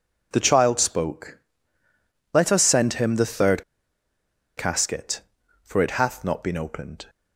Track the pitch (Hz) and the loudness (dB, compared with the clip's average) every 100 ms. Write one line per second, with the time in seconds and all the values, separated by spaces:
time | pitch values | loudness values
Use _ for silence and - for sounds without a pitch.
0 | _ _ _ - - 139 123 120 - 92 | _ _ _ -2 4 4 4 2 -2 -2
1 | 80 - - - _ _ _ _ _ _ | -4 -6 -18 -20 _ _ _ _ _ _
2 | _ _ _ 156 170 196 - 131 117 - | _ _ _ 0 2 2 4 2 2 0
3 | 117 113 113 - 98 92 - _ _ _ | -2 0 -2 2 2 2 -4 _ _ _
4 | _ _ _ _ _ - - 82 - - | _ _ _ _ _ -6 -4 -2 -4 -6
5 | - - _ _ _ _ _ 98 85 - | -8 -12 _ _ _ _ _ -2 0 0
6 | 127 - 90 78 92 87 80 - 73 78 | -2 -2 -6 -4 -4 -6 -8 -10 -14 -16
7 | - _ _ | -20 _ _